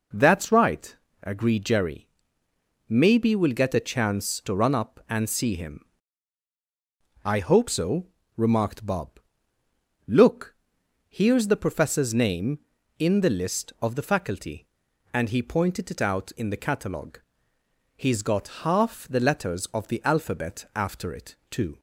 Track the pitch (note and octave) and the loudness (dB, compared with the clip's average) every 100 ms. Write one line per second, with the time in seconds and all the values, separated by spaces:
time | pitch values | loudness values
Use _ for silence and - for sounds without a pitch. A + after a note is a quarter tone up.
0 | _ G#2 C#3+ G3 - A3+ F3 D2+ - - | _ 4 4 4 4 4 4 -2 -10 -20
1 | _ _ - G#2 A#2 A2 G2+ A2 F2 - | _ _ -10 -2 0 0 2 0 0 -6
2 | _ _ _ _ _ _ _ _ _ A2+ | _ _ _ _ _ _ _ _ _ 4
3 | F3 A#3 A3+ G#3+ E3 A#2+ C3 A#2+ - - | 4 4 2 2 0 2 0 0 -2 -2
4 | G#2+ G2+ - - - F#2+ A#2+ C3+ A2 - | 0 0 -4 -8 -4 0 2 0 -4 -12
5 | - A2 A2 - B2 F2 D#2+ C#2+ _ _ | -6 -4 -2 -2 -4 -4 -8 -14 _ _
6 | _ _ _ _ _ _ _ _ _ _ | _ _ _ _ _ _ _ _ _ _
7 | _ _ G2 G#2+ F2 G3+ A#3+ - F2 D#3 | _ _ -2 -2 4 2 2 -4 -2 -4
8 | F3+ _ _ - A2+ A2+ G#2 - G#2 F#2 | -6 _ _ -2 2 2 0 -4 -6 -6
9 | D2 _ _ _ _ _ _ _ _ _ | -8 _ _ _ _ _ _ _ _ _
10 | - A#2+ - - - _ _ _ _ _ | 0 8 8 6 -20 _ _ _ _ _
11 | _ - G#3 B3+ G#3 G3+ D#3 - D3+ - | _ 0 4 4 2 0 0 0 0 0
12 | B2+ A2+ A2+ E2+ G#2+ D3 _ _ _ _ | 0 2 2 0 -4 -6 _ _ _ _
13 | D#3+ G3+ F#3 F#2 F#2 - - _ A#2 B2 | 0 2 2 0 -2 -6 -10 _ -4 -4
14 | - G3+ - F#2+ - D2+ _ _ _ _ | -2 -2 -2 -8 -10 -14 _ _ _ _
15 | _ B2 A#2 B2 A#2+ E3 F3+ F3+ - E3+ | _ -4 -2 -2 -2 0 0 -2 -10 -4
16 | G#2 F#2+ - - G#2+ G2+ - C#3 G#2 E2 | -2 -2 -6 -8 -6 -6 -6 -6 -6 -8
17 | D#2 - _ _ _ _ _ _ _ _ | -10 -20 _ _ _ _ _ _ _ _
18 | C3 A2+ G#2+ G2+ - - D#3+ F#3 A3+ - | -2 -2 -2 -4 -4 -8 -2 0 0 -4
19 | - C3 B2 D3+ F#2 F2 - A2 - A2+ | -4 0 0 0 -4 -6 -6 -8 -6 -4
20 | C#3 D#3+ - E2+ D#2+ - - G#2+ G2 - | 0 0 -2 -6 -6 -10 -10 -6 -6 -6
21 | F2+ C#2 - - _ - F2+ C2+ | -10 -10 -16 -20 _ -6 -6 -6